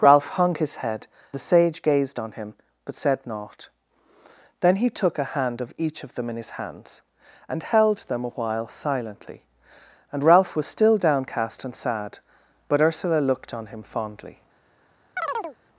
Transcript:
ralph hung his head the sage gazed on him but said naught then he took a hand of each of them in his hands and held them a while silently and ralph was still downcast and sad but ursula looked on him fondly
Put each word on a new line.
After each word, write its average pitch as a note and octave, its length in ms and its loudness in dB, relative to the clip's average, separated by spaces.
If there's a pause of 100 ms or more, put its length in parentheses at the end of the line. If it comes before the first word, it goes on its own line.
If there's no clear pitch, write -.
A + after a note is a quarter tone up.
ralph C#3+ 280 8
hung F3+ 260 0
his - 220 -4
head A2 280 -6 (280)
the C3+ 60 -4
sage E3+ 420 2
gazed C#3+ 380 0
on A2 140 -8
him G#2+ 200 -10 (320)
but - 100 -10
said C#3 300 -2
naught G#2+ 460 -10 (880)
then F#3 160 6
he A#3+ 140 2
took - 260 0
a C#3 160 -4
hand B2 300 -2
of B2 160 -8
each D#3+ 240 -4
of C3 120 -16
them A#2+ 140 -4
in A2+ 80 -6
his A#2 140 -8
hands F#2+ 500 -10 (480)
and D#3+ 140 -4
held A3 440 2
them B2 160 -4
a B2 80 -6
while A2+ 380 -4
silently A#2 760 -6 (680)
and C#3+ 100 -4
ralph F3 320 6
was D3+ 120 -2
still A3 320 2
downcast C3+ 680 -2
and B2 100 -10
sad A2 440 -6 (500)
but D3 140 2
ursula D#3+ 380 0
looked C3 340 -2
on A2+ 120 -10
him A2 140 -14
fondly G#2+ 600 -8 (1400)